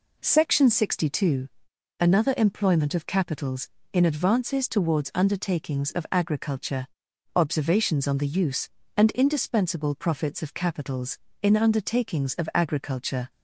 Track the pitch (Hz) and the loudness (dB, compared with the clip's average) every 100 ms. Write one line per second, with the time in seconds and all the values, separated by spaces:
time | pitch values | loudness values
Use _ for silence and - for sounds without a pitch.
0 | _ _ - 311 320 - 262 - 208 - | _ _ 0 2 2 4 2 4 -2 0
1 | 151 - 185 135 135 - _ _ _ _ | -2 0 0 0 -4 -14 _ _ _ _
2 | 175 196 233 - 214 - 202 170 147 175 | 4 4 2 2 0 2 2 2 2 -2
3 | - 196 - 156 135 131 - - - 180 | -2 -2 -2 -4 -4 -6 -8 -18 -4 2
4 | 175 151 180 247 240 269 262 208 165 156 | 2 2 0 0 0 -4 -2 -2 0 0
5 | 147 - 196 196 - 175 - 139 139 185 | -2 0 0 0 -2 -2 -2 -4 -2 -4
6 | - 185 170 151 - 135 - 131 131 _ | -2 -2 0 -4 -2 -6 -4 -6 -6 _
7 | _ _ _ - 156 - 147 196 - 143 | _ _ _ 0 2 0 2 0 2 -2
8 | 139 139 143 170 160 131 - - - - | 0 -2 0 0 -2 -2 -10 -16 -6 2
9 | 214 - 277 302 - 220 185 160 147 147 | 2 4 0 0 -2 -2 0 -2 -4 -2
10 | 175 151 147 - 147 - 175 151 139 131 | -2 -2 -4 -4 -8 -4 -4 -4 -6 -4
11 | 127 - - - 208 214 220 214 - 240 | -6 -10 -18 -2 2 4 4 2 0 -2
12 | 226 151 135 - 160 175 165 147 - 131 | 0 -2 -2 -2 -2 0 0 -2 -2 -6
13 | - 131 127 _ | -4 -4 -6 _